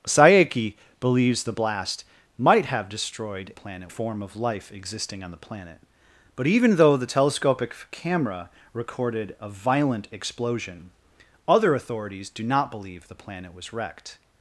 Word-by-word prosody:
Saeki 145 - +7 0.2
believes 125 -1 +2
the 115 - -5
blast 105 -5 -4 0.3
might - - +6
have 105 -3 -4
destroyed 105 -2 -7
planet 90 -3 -15
form 110 +2 -7
of 100 +1 -14
life 110 -4 -5
existing 100 0 -8
on 90 - -12
the 85 - -16
planet, 95 -8 -15 0.6
but 130 - -3
even 225 +2 +5
though 150 -4 +7
the 125 -2 -5
telescopic 135 -1 +1 0.2
camera 130 - -4 0.2
recorded 115 -3 -6
a 105 - -11
violent 125 +2 -1
explosion, 100 -8 -7 0.6
other - - +6
authorities 105 -4 -8
do 110 - -11
not 135 +3 0
believe 95 -5 -14
the - - -18
planet 90 -3 -15
was 90 -1 -14
wrecked. - - -10
110 Hz, 140 wpm, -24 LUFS, 95-125 Hz, 0.6 s, Saeki